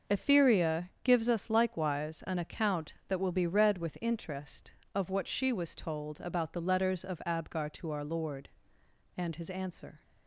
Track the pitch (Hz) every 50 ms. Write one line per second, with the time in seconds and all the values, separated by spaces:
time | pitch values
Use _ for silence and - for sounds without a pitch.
0 | _ _ 208 - - - 285 285 277 262 226 185 170 160 160 165 175 180 _ _
1 | _ - 247 233 226 240 233 202 - - 214 226 233 240 - 170 156 151 143 143
2 | 151 156 156 - - - 185 180 170 - - - 220 208 190 165 156 - - -
3 | _ - 190 165 190 185 170 180 175 170 175 208 214 214 202 180 165 160 - -
4 | - 233 240 - - - 147 139 147 - - - - - - - - _ _ 202
5 | 185 185 190 196 175 - - - 262 262 247 190 170 - - - - 165 156 151
6 | 147 151 151 - - 170 165 175 165 - - 175 165 180 185 185 190 185 190 175
7 | - - 175 - - 175 170 165 160 - - 160 151 151 - - - 160 151 147
8 | 147 147 165 165 160 156 139 135 139 - - _ _ _ - _ _ _ _ _
9 | _ _ _ - 175 170 156 - 165 - 170 185 190 185 - - - 139 151 -
10 | _ _ _ _ _